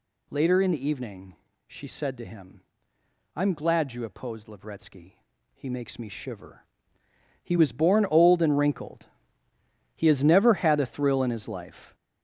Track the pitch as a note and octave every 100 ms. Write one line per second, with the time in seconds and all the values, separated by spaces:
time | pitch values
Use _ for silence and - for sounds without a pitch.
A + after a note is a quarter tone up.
0 | _ _ _ C#3+ E3 F#3 F#3+ D3 C#3 C#3
1 | A#2 F#2+ F#2+ F2 _ _ _ - C#3 -
2 | C#3 B2+ G#2 G#2+ F#2 F#2+ _ _ _ _
3 | _ _ _ - G3 D#3 D#3+ E3 D3 A#2+
4 | A2+ - B2+ A2+ G#2+ G2+ G#2+ G2+ - F2+
5 | F2 _ _ _ _ _ C3+ B2 A#2+ -
6 | A2 - - G#2+ D#2+ - _ _ _ _
7 | _ _ _ _ _ F3 D3 B2 D#3+ G#3
8 | G#3 D#3 F3 F3 E3 C#3+ D3 - - -
9 | - _ _ _ _ _ _ _ _ _
10 | D#3+ C#3 D3 F3 A#3 F#3+ E3+ D3 C3 -
11 | C#3+ C3+ B2+ A#2 A2+ F#2+ F2 - - _
12 | _ _